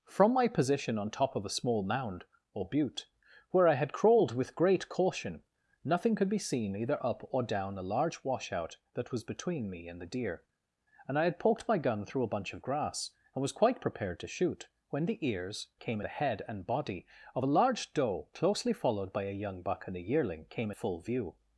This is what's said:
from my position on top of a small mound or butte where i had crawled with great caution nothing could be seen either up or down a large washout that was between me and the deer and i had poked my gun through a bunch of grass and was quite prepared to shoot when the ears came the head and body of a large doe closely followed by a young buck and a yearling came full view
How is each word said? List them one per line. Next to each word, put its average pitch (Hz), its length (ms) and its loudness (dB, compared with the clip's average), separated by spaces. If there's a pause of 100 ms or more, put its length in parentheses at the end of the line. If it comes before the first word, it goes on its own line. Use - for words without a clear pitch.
from 214 260 6
my 254 140 4
position 139 500 2
on 107 140 -2
top - 240 0
of 104 100 0
a - 140 -4
small 117 240 2
mound 101 420 -2 (300)
or 104 120 -2
butte 139 380 0 (460)
where 180 160 6
i 151 80 8
had 143 180 0
crawled 208 400 6
with 123 220 -2
great 180 340 4
caution 170 540 -2 (400)
nothing 180 320 2
could 196 140 2
be 208 100 0
seen 110 360 -2
either 120 300 0
up 117 160 -2 (100)
or 127 120 2
down 98 340 -2
a 92 60 -6
large 127 400 0
washout 110 540 -4 (180)
that 123 160 -4
was 117 120 -2
between 113 460 -4
me 85 180 -10
and 87 140 -12
the 87 60 -10
deer 104 360 -4 (640)
and 139 120 0
i 160 60 2
had 175 120 0
poked - 300 0
my 220 100 2
gun 120 260 0
through 127 200 -2
a 110 100 -2
bunch 98 180 -4
of 95 120 -14
grass 131 480 -4 (240)
and 135 80 0
was 135 80 -2
quite 247 280 2
prepared - 420 -4
to 107 60 -8
shoot - 420 -2 (200)
when 147 160 -2
the 220 200 -4
ears 98 500 -4
came 107 260 -4
the 95 60 -4
head 127 400 -2
and 101 180 -8
body 117 400 -4 (300)
of 131 100 0
a 139 120 2
large - 380 2
doe 110 400 0
closely 202 380 0
followed 104 400 0
by 101 140 -2
a 98 80 -4
young 98 300 -6
buck 95 260 -2
and 92 80 -6
a 90 40 -6
yearling 92 440 0
came 110 260 -4
full 90 300 -4
view 113 340 -4 (220)